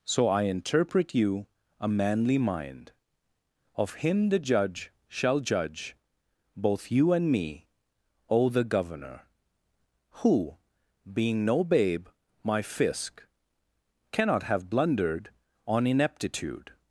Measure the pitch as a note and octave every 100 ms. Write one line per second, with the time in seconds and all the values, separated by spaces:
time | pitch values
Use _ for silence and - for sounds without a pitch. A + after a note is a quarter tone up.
0 | - - A#2 G2+ G2+ F#2+ - D3+ E3+ F#3+
1 | E3+ B2+ G#2 G2 G2+ _ _ _ G#2+ G#2
2 | G2+ G#2+ A#2 C3+ A#2 E2+ C#2+ B1+ - _
3 | _ _ _ _ _ _ _ - G#2 -
4 | D#3 G3 G#3 G3 C3 A2+ G2 F2+ - _
5 | _ - B2+ C#3+ B2+ G2+ D#2+ D#2+ - -
6 | _ _ _ _ _ - G#2 G2+ - B2
7 | E3 F3 E3+ A#2 D#2+ D2+ _ _ _ _
8 | _ _ _ A2+ B2+ B2 A#2+ G#2 E2+ D#2
9 | C2+ C2 _ _ _ _ _ _ _ _
10 | _ - A#3+ C#3 E2 - _ _ _ _
11 | G2 G2 A2+ A2 G#2+ C3 F3 E3+ F#2+ E2+
12 | F2+ _ _ _ A2 G#2+ G#2 - A2 -
13 | - - - _ _ _ _ _ _ _
14 | _ - A3 A#2+ - G2+ F#2 A2+ E3 A#2+
15 | F2 E2 G#2 _ _ _ - A2 B2 C3
16 | D3+ _ G2+ - D#2 A#1 - _ _